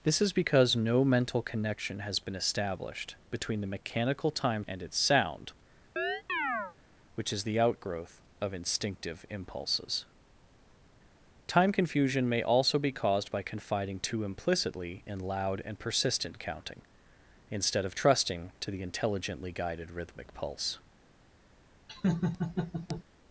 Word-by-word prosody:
This 155 Hz, +3 st, +4 dB
is 205 Hz, -3 st, +4 dB
because 135 Hz, -9 st, +6 dB
no 120 Hz, +3 st, +4 dB
mental 125 Hz, -2 st, +3 dB
connection 105 Hz, -4 st, -3 dB
has 100 Hz, -2 st, -1 dB
been 95 Hz, -, -5 dB
established 95 Hz, 0 st, -2 dB
between 110 Hz, -2 st, -3 dB
the 100 Hz, -1 st, -5 dB
mechanical 130 Hz, +9 st, -1 dB
time 115 Hz, -8 st, 0 dB
and 95 Hz, -1 st, -7 dB
its 85 Hz, -, -6 dB
sound, -, -, +4 dB, 1.6 s
which -, -, -3 dB
is 105 Hz, -2 st, -2 dB
the 110 Hz, +1 st, 0 dB
outgrowth 90 Hz, -7 st, 0 dB, 0.2 s
of 100 Hz, -1 st, -2 dB
instinctive 90 Hz, -1 st, -3 dB
impulses. 100 Hz, -4 st, -2 dB, 1.4 s
Time 180 Hz, +3 st, +6 dB
confusion 140 Hz, -9 st, +2 dB
may 120 Hz, -1 st, +2 dB
also 130 Hz, +6 st, +5 dB
be 140 Hz, -2 st, 0 dB
caused 100 Hz, -7 st, +1 dB
by 100 Hz, -, -2 dB
confiding 100 Hz, -2 st, -4 dB
too 110 Hz, +2 st, -2 dB
implicitly 95 Hz, -, -1 dB
in 100 Hz, -2 st, -8 dB
loud 95 Hz, 0 st, -2 dB
and 105 Hz, -2 st, -8 dB
persistent -, -, +1 dB
counting, -, -, -8 dB, 0.7 s
instead -, -, +2 dB
of -, -, -5 dB
trusting 85 Hz, +2 st, +4 dB
to -, -, -4 dB
the 95 Hz, -1 st, -6 dB
intelligently 95 Hz, -1 st, -3 dB
guided 85 Hz, -1 st, -5 dB
rhythmic 85 Hz, -1 st, -11 dB
pulse. -, -, -4 dB
105 Hz, 120 wpm, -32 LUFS, 95-125 Hz, 1.6 s, because